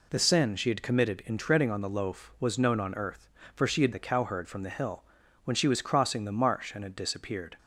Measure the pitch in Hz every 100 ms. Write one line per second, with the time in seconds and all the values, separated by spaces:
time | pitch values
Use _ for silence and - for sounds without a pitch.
0 | _ 135 - 175 123 95 123 104 - 123
1 | 113 95 - 110 - 160 127 104 98 101
2 | 95 90 - - 123 104 123 113 95 101
3 | 101 - - _ - - 131 - 135 101
4 | - 123 117 95 85 101 95 - 127 87
5 | _ _ _ _ - 120 151 120 - 147
6 | 127 120 104 104 127 - - 107 98 95
7 | 92 - - 101 82 -